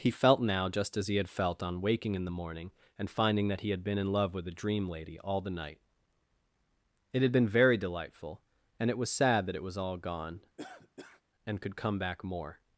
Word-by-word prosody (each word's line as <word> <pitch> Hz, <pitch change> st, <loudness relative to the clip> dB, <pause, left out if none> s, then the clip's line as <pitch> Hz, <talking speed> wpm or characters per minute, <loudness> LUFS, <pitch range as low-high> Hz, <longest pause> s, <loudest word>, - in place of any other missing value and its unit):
He 125 Hz, -, +4 dB
felt 130 Hz, +2 st, +6 dB
now 95 Hz, -5 st, +2 dB
just 100 Hz, +2 st, -2 dB
as 105 Hz, 0 st, -1 dB
he 100 Hz, -, +2 dB
had 100 Hz, -3 st, 0 dB
felt 90 Hz, -3 st, -1 dB
on 90 Hz, -1 st, -4 dB
waking 110 Hz, +1 st, 0 dB
in 90 Hz, -1 st, -4 dB
the 90 Hz, -, -5 dB
morning 85 Hz, 0 st, -8 dB, 0.3 s
and 100 Hz, -2 st, -5 dB
finding 105 Hz, -2 st, +3 dB
that 95 Hz, -1 st, -2 dB
he 105 Hz, -1 st, -3 dB
had 95 Hz, -2 st, -3 dB
been 100 Hz, 0 st, -1 dB
in 100 Hz, 0 st, 0 dB
love 100 Hz, -3 st, +2 dB
with 90 Hz, -2 st, -6 dB
a 90 Hz, -1 st, -10 dB
dream 105 Hz, -2 st, -1 dB
lady 80 Hz, -1 st, -10 dB
all 95 Hz, 0 st, -2 dB
the 95 Hz, +1 st, -6 dB
night: 80 Hz, -3 st, -8 dB, 1.3 s
it 130 Hz, -, +1 dB
had 130 Hz, -2 st, +4 dB
been 125 Hz, -4 st, +6 dB
very 120 Hz, +3 st, +7 dB
delightful, 85 Hz, -4 st, -7 dB, 0.4 s
and 115 Hz, +1 st, +2 dB
it 120 Hz, -, 0 dB
was 120 Hz, -3 st, -1 dB
sad 120 Hz, -8 st, +4 dB
that 95 Hz, -, -4 dB
it -, -, -9 dB
was 95 Hz, 0 st, -8 dB
all 95 Hz, -1 st, -3 dB
gone, 85 Hz, -1 st, -7 dB, 1.1 s
and 105 Hz, -2 st, -5 dB
could 100 Hz, -1 st, -7 dB
come 105 Hz, -3 st, -2 dB
back 90 Hz, -2 st, -4 dB
more. 85 Hz, -5 st, -8 dB
95 Hz, 220 wpm, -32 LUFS, 90-105 Hz, 1.3 s, very